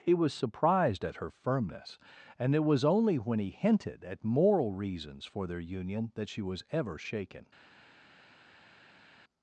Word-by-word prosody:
He 175 - +5
was 160 -6 +2
surprised 150 - +2
at - - -6
her - - -7
firmness, - - -4 0.4
and 130 +4 +3
it 155 0 +3
was 150 -3 +4
only 195 +4 +5
when 120 -2 -2
he 100 -3 -2
hinted 205 - +1
at 95 +2 -11
moral 150 - +4
reasons 85 -8 -7
for 100 - -6
their 85 -1 -7
union 95 +6 -6
that 105 -2 -6
she - - -7
was 95 -3 -6
ever - - -2
shaken. - - -8
115 Hz, 155 wpm, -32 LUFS, 95-155 Hz, 0.4 s, He